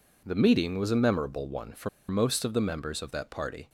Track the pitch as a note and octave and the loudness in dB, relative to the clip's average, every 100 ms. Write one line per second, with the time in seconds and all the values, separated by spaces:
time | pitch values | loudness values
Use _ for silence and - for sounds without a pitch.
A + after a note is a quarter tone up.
0 | _ _ F#2+ F2+ G3+ F3 E2+ F#2 G2+ A#2 | _ _ -4 4 6 6 2 -2 0 4
1 | A#2+ F#2 C#2+ C#2 C2+ C2 A#1 B1 G2+ _ | 4 2 -2 -6 -6 -6 -8 -10 -12 _
2 | - G2 A#2+ - A#2+ A2+ G2+ E2 D#2 D#2 | -4 0 2 0 0 0 0 -2 -6 -8
3 | D#2 D2+ - - C#2+ - - | -8 -8 -8 -6 -6 -8 -16